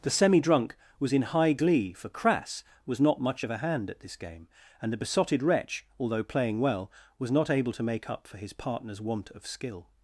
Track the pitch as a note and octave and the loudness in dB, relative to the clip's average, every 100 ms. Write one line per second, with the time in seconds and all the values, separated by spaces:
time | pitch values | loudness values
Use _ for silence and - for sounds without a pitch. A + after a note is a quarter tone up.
0 | C3+ - G3 F#3 C#3+ D3 A2+ - - _ | -2 4 6 6 6 4 2 -8 -20 _
1 | C3+ C#3 A#2 D#3+ D#3+ C#3 E3 D#3 F#2+ - | 2 2 2 4 4 4 4 4 2 -6
2 | - - A3+ C#3 - - _ _ - B2 | -12 0 0 0 -4 -14 _ _ -6 2
3 | D3+ C#3+ C3 C3 A#2 A2 D#3 D3+ G2 - | 2 4 -2 -2 -6 -4 -2 -2 -4 -10
4 | G2 - F2 E2 E2 _ - _ A2+ A2+ | -16 -14 -14 -14 -20 _ -20 _ -4 -4
5 | A2 - F3 C#3 C#3+ D#3 - - _ _ | -2 0 2 0 2 0 -2 -12 _ _
6 | A#2+ A2 A2 C#3 A#2+ A2 C3+ G2+ F#2+ - | -4 -2 -2 -2 -2 0 0 -2 -6 -16
7 | - _ B2 C#3 D#3 C3+ A#2+ - A#2 A2+ | -20 _ 0 0 2 0 0 -2 -4 -4
8 | - A2 - G2+ G2+ - C#3 A#2 A2+ G2+ | -6 -12 -12 -14 -12 -10 -8 -6 -8 -10
9 | G#2+ A2+ F#2 - - - C3 F#2 - _ | -6 -6 -8 -16 -14 -10 -10 -10 -18 _